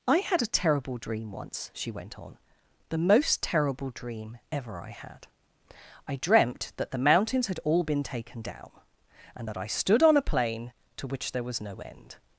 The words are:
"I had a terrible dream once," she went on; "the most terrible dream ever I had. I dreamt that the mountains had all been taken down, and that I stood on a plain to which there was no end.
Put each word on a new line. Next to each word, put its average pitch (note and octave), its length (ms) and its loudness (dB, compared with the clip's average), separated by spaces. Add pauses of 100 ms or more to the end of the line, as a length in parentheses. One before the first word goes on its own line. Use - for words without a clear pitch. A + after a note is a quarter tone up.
"I C4+ 100 6
had F#4+ 240 2
a - 160 -2
terrible C#3 400 2
dream A2 340 -6
once," G#2+ 440 -8
she - 160 -6
went G2+ 260 -10
on; - 220 -14 (500)
"the E3 80 -2
most G3 480 4
terrible C#3 480 0
dream A2+ 480 -8 (140)
ever A#2 260 -4
I G2+ 120 -10
had. - 360 -14 (800)
I C#3 100 -4
dreamt C#3 600 2
that - 140 -4
the - 80 -2
mountains G3 480 4
had F#3+ 140 -4
all E3 220 2
been D3 200 0
taken A#2+ 400 -6
down, - 300 -10 (600)
and A#2 140 -8
that A2 100 -6
I G2+ 120 -4
stood A#3 340 4
on D#4 140 8
a C#4+ 60 4
plain A#2+ 500 0 (240)
to C3+ 100 -6
which C3 240 -6
there B2 140 -4
was A#2+ 160 -6
no G2+ 160 -6
end. - 400 -14 (220)